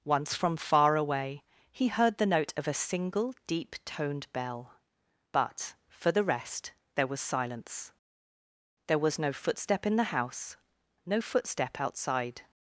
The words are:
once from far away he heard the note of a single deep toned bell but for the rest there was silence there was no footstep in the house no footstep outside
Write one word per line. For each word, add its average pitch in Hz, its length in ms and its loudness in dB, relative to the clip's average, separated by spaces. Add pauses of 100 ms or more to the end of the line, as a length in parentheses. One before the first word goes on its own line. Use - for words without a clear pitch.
once 147 300 2
from 165 240 0
far 151 380 6
away 143 480 -2 (280)
he 254 160 0
heard 226 300 4
the 202 160 4
note - 240 2
of - 100 -2
a 147 160 -2
single 190 520 -2 (100)
deep 165 300 -4 (100)
toned 143 480 -4
bell 123 400 -6 (580)
but - 440 0 (140)
for - 220 2
the 202 120 2
rest - 480 -2 (240)
there 139 100 4
was 139 160 -6
silence - 720 -6 (920)
there 156 120 2
was 151 200 0
no 147 140 0
footstep - 520 -2
in 214 120 2
the 220 180 0
house - 400 -4 (480)
no 202 160 0
footstep - 600 -2
outside 127 640 -4 (220)